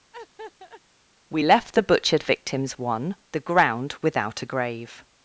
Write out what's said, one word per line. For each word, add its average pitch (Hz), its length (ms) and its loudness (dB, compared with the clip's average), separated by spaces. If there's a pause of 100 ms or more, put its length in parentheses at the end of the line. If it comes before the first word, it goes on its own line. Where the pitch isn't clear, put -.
(1300)
We 151 120 -2
left 175 340 4
the 226 80 4
butchered - 400 2
victims - 560 -2
one 123 380 -4 (160)
the 156 80 -4
ground 143 600 2
without 117 420 -2
a 131 40 -8
grave. 120 580 -6 (200)